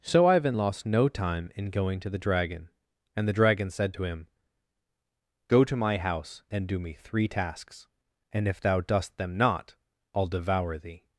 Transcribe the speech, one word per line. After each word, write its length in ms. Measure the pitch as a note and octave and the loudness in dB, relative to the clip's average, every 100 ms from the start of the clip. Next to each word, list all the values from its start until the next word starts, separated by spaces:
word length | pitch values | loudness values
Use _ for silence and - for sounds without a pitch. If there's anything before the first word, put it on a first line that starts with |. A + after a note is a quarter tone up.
So 240 | - E3+ | 4 4
Ivan 300 | F3 F3+ C#3+ | 6 4 2
lost 340 | A2+ G2+ F#2+ A2 | 0 0 -2 0
no 220 | A2 C#3 | 2 2
time 420 | - F2+ E2+ E2+ | 0 -2 -2 -6
in 160 | - G2+ | -8 -4
going 280 | G2+ F#2+ F#2+ | -2 -2 -2
to 100 | G2 | -2
the 80 | F#2+ | -2
dragon, 520 | G2+ F2+ F2 E2+ D#2+ _ _ _ _ - | 2 0 0 -6 -14 _ _ _ _ -2
and 120 | G#2+ | 0
the 60 | |
dragon 360 | G2+ A2 G#2 F#2+ | 6 4 4 -2
said 240 | - G2+ | -2 -4
to 100 | F#2+ | -2
him," 240 | F2+ E2 E2 _ _ _ _ _ _ _ _ _ _ _ _ | -6 -6 -12 _ _ _ _ _ _ _ _ _ _ _ _
Go 160 | A#2+ | 4
to 140 | C3 C3 | 4 2
my 200 | G#2+ G2+ | -2 -2
house 460 | F#2 E2 - - _ | -2 -4 -8 -20 _
and 160 | G#2 F#2+ | -6 -4
do 120 | F#2+ | -6
me 140 | F2 | -6
three 360 | D#2 - A2+ A2 | -12 -4 0 0
tasks, 580 | G#2 F2 - - - - _ _ _ _ | -2 -4 -8 -18 -20 -20 _ _ _ _
and 160 | A2 G2+ | -2 -2
if 120 | F#2 | 0
thou 220 | G2+ F#2+ | 0 0
dost 360 | F2+ G2+ - - | 0 -2 -2 -8
them 200 | F#2 F#2 | -8 0
not, 380 | B2 F2 - _ _ _ _ | 0 0 -8 _ _ _ _
I'll 140 | G2 F#2+ | -4 -2
devour 500 | F2+ F2 F#2+ F2 D#2+ | -2 -2 -2 -2 -8
thee." 300 | E2+ E2 _ | -12 -18 _